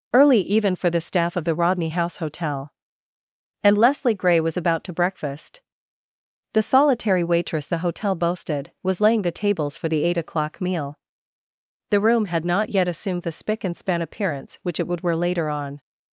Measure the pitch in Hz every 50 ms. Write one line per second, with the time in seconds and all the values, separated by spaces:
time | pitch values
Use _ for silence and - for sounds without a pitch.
0 | _ _ - 254 285 294 269 214 170 - 202 214 202 196 180 - - 175 165 170
1 | - - - 180 170 170 - 175 151 175 156 165 170 175 185 175 165 160 147 180
2 | 170 170 - - 170 156 - - 175 151 143 135 135 147 _ _ _ _ _ _
3 | _ _ _ _ _ _ _ _ _ _ _ _ - 202 208 202 220 262 285 -
4 | - 247 214 180 - 180 175 165 160 165 160 180 160 180 165 160 - - 165 -
5 | 175 190 _ - - 143 139 151 - - - - _ _ _ _ _ _ _ _
6 | _ _ _ _ _ _ _ _ _ _ - 220 220 - - 262 294 302 269 -
7 | - 220 190 180 170 165 170 170 170 - - 151 147 - 175 160 170 175 170 -
8 | - 202 190 165 175 170 180 - - - 151 143 139 - _ _ - 185 185 -
9 | 208 214 233 220 180 175 170 - - 208 202 165 151 143 - - - 160 160 151
10 | 151 175 175 175 165 - - 160 151 151 - - 180 180 185 170 143 139 147 _
11 | _ _ _ _ _ _ _ _ _ _ _ _ _ _ _ _ _ _ 214 202
12 | 202 220 240 233 214 180 175 165 156 175 175 190 214 - 185 196 180 180 170 -
13 | - 202 180 175 - 170 156 - - - 214 - - 180 170 - - - 175 170
14 | 170 - - - 214 175 147 135 135 - - _ _ 175 170 - 170 175 180 170
15 | 185 175 165 165 175 175 180 175 160 151 147 147 143 139 139 143 _ _ _ _
16 | _ _